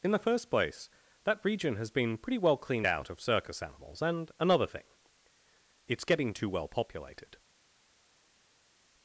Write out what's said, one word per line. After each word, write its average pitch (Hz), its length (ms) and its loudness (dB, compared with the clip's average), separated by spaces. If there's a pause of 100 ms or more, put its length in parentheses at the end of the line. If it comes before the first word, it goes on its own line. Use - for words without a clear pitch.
In 190 80 2
the 208 80 4
first 233 300 0
place 90 400 0 (360)
that - 200 0
region 190 300 0
has 110 160 -6
been 117 260 0
pretty 247 220 -4
well 160 180 6
cleaned 110 300 0
out 82 240 0
of 87 100 -10
circus - 420 0
animals, - 400 -12
and 165 380 -2
another 160 280 6
thing - 180 -12 (1040)
it's - 160 -4
getting 147 280 0
too 107 160 -4
well 85 200 -2
populated. - 720 -8 (1700)